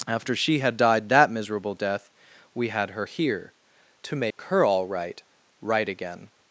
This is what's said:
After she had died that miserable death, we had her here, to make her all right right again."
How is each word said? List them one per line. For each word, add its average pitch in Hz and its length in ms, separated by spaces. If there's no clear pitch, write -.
After 117 280
she 151 240
had 127 180
died 113 320
that 135 200
miserable 104 460
death, 98 360
we 120 160
had 101 220
her 101 140
here, 104 500
to - 120
make 120 280
her 190 200
all 95 240
right 90 360
right 107 300
again." 90 400